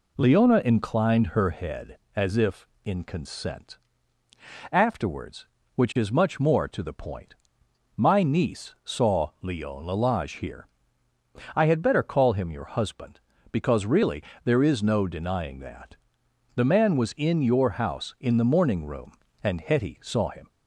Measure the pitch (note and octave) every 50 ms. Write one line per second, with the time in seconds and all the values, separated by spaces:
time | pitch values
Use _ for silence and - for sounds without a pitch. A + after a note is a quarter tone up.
0 | _ _ _ - A2 B2 C#3 G3 A#3+ B3 A#3 G#3 - A#2+ A#2 G#2+ - - - A2
1 | A2 A2+ A2+ A2+ A2+ F#2 - A2+ G2 F2+ E2 - F2+ D#2 C#2+ B1 B1 - - _
2 | _ _ _ G#2 G2+ F#2+ G2 A#2 A2 G2 - - - _ _ _ _ G#2+ F#2+ F2+
3 | E2 - - F2 D2 - - - - E2 - - - _ - _ _ _ _ _
4 | _ _ _ _ _ _ _ _ - - - - - - - F3 G#3 A#3 - -
5 | B2 F#2+ D2 C2+ A#1 - - - - _ _ _ _ _ _ - B2+ A2+ - C3
6 | A2+ G2 A2+ D#3 F#3+ F3+ - - C3+ D#3 C#3+ G2+ D2+ - - - F2+ F2 D2+ -
7 | - E2+ C#2 B1 - _ - _ _ _ _ _ _ _ _ _ _ _ _ -
8 | A2+ D#3 F#3+ G#3 F#3+ C#3 C#3 F3 D#3+ F2 - - - - - _ _ - - -
9 | B2 A2 G2 E2+ D2+ D2+ _ _ - F#2 F2+ E2 D2 C#2+ C#2 C#2 D#2+ F2 F#2 G#2
10 | A#2 B2+ A#2+ F#2+ D2+ D2 - - - D#2 - - - _ _ _ _ _ _ _
11 | _ _ _ _ _ _ _ - - - - D3 D#3 D#3 E3 D#3+ F3 B3+ C4+ E3
12 | - - - C#3+ C3 B2+ G2+ F#2+ F#2 E2+ D#2 C#2+ C#2 - - B2 A2 - - -
13 | - - - _ _ _ _ _ _ - - A#2 - - A#2+ G#2+ G2+ G#2 C#3 G3+
14 | A#3 D3 C#2+ D2 - - - - _ B2+ A#2+ B2 C#3 D#3 D3+ A2 G#2 G#2+ A2 G#2+
15 | G2 F2+ D#2+ D#2+ E2 F2+ F#2+ F2+ E2 C#2+ C2+ C2+ C2+ B1 A#1+ - - _ - _
16 | _ _ _ _ _ _ _ _ _ _ _ B2 B2 C3 F3 G#3+ E3+ - E3+ C3
17 | A#2 G#2+ - - D3 D#3+ E3+ D#3+ C#3 A#2 A#2+ C3 C3+ A#2+ F2 - A#2 F2+ C#2 -
18 | - - - _ - B2 A#2+ A#2 A#2 A#2+ C#3+ F3+ F3+ C#3 G2+ E2+ D2+ D2 C#2+ C2+
19 | B1 - - _ _ _ _ _ - G#2+ F2+ E2+ - - D3+ C#3 G#2 D#2+ - _
20 | - - - A#2+ F#2+ D2 - - - _ _ _ _